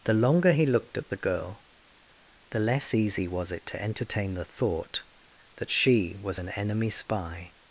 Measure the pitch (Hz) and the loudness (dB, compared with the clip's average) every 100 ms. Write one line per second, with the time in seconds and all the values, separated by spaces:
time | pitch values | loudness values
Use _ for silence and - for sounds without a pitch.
0 | - 110 123 170 180 151 147 123 - 107 | 2 4 4 6 4 4 4 2 0 -8
1 | - 98 104 90 87 98 - - - - | -6 -4 -2 -2 -4 -12 -18 -20 -20 -20
2 | - - - - - 110 110 135 - 113 | -20 -20 -20 -20 -6 -2 0 2 2 2
3 | 107 101 90 90 90 87 - - 104 107 | 2 0 -2 -2 -4 -6 -8 -6 -4 -4
4 | 117 110 98 92 82 - 117 82 - - | -2 -2 -2 -4 -6 -2 0 0 -4 -10
5 | - - - - - - - - 131 117 | -10 -20 -20 -20 -20 -10 -4 2 4 4
6 | 85 95 101 92 90 - 104 107 113 - | 2 -4 -4 -4 -4 -4 -2 0 0 -2
7 | - 107 85 85 87 - - | -2 -4 -4 -10 -14 -20 -20